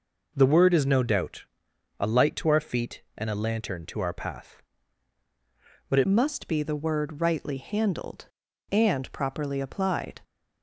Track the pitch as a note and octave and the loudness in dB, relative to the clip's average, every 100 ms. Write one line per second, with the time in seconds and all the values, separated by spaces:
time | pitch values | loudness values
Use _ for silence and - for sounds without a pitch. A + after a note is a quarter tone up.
0 | _ _ _ C3+ C3+ D#3+ F#3 E3+ C3+ C3+ | _ _ _ 2 6 6 6 4 2 2
1 | A#2+ G2+ D#2 - - _ _ _ _ _ | 2 0 0 -8 -20 _ _ _ _ _
2 | G#2+ A#2+ D3 - D#3+ D3+ - B2 A#2 - | 0 2 2 0 0 0 0 -6 -6 -10
3 | _ - A2 G#2 A2 A2+ - F2 E2 A2 | _ -8 -6 -2 -2 -4 -4 -8 -6 -4
4 | F2+ - F#2 B1+ - - _ _ _ _ | -4 -4 -8 -8 -18 -20 _ _ _ _
5 | _ _ _ _ _ _ _ _ _ C3+ | _ _ _ _ _ _ _ _ _ 2
6 | C3+ G3 D4 - - D#3 D3+ D3+ D#3+ D3+ | 4 4 2 -2 -4 -2 -2 -4 -2 -2
7 | D3 D3 E3 E3 - C3+ - G#3 A3 E3+ | -4 -2 0 0 -4 -8 -4 -2 0 -2
8 | - - - _ _ _ _ G#3 A3+ C#3 | -8 -12 -20 _ _ _ _ 2 2 0
9 | C3+ - C3+ - C#3+ C#3 C3+ - F#3+ D#3 | -4 -4 -4 -2 -4 -4 -4 -2 -2 -2
10 | - - - _ _ _ | -6 -14 -20 _ _ _